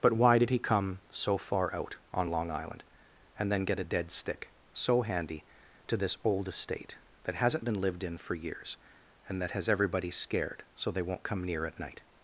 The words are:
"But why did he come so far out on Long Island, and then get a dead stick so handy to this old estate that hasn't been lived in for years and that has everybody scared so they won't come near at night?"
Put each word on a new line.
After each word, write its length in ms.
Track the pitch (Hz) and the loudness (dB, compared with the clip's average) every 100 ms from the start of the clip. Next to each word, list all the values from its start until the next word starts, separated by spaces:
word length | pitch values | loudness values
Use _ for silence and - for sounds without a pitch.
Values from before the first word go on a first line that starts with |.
"But 120 | 123 | 6
why 260 | 113 120 117 | 6 6 6
did 100 | 117 | 4
he 80 | 127 | 2
come 440 | - 107 98 92 - | 2 2 2 -4 -10
so 260 | - - 98 | -4 0 0
far 340 | - 98 90 | 0 0 0
out 220 | 90 - - - | -2 -6 -8 -6
on 160 | 92 | -2
Long 240 | 85 82 82 | 0 0 -2
Island, 360 | 78 80 - - - - - - - | -4 -6 -12 -16 -20 -20 -20 -20 -4
and 140 | 101 | 0
then 140 | 101 | 2
get 160 | 95 101 | 2 0
a 120 | 87 | 0
dead 200 | 90 85 | -2 2
stick 400 | - - 78 - - - | 0 0 -6 -10 -20 -12
so 300 | - - 123 | -4 2 2
handy 420 | 110 90 80 78 - - - - - | 2 -2 -2 -6 -10 -20 -20 -20 -4
to 100 | 104 | 0
this 200 | 95 - | 0 2
old 240 | 110 98 92 | 2 2 0
estate 500 | - - - - - - - | -2 -2 -4 -8 -16 -20 -8
that 120 | - 95 | -8 2
hasn't 300 | 123 151 | 2 2
been 160 | 117 104 | 0 0
lived 240 | 95 90 | 0 0
in 140 | 90 85 | -6 -6
for 180 | - | -6
years 420 | 87 80 - - - - - - - - | -4 -4 -8 -10 -12 -16 -20 -20 -20 -8
and 120 | 95 | -4
that 100 | 90 | -2
has 180 | 101 90 | -2 0
everybody 420 | 98 98 92 87 | 2 2 0 -2
scared 540 | - - 95 76 - - | -4 -2 -2 -2 -6 -16
so 160 | - 95 | -6 -4
they 100 | 85 | -2
won't 220 | 87 92 | -2 -4
come 220 | - 101 | -4 -4
near 200 | 90 80 | -2 -2
at 140 | 80 - | -4 -6
night?" 220 | 78 - - - | -12 -12 -20 -20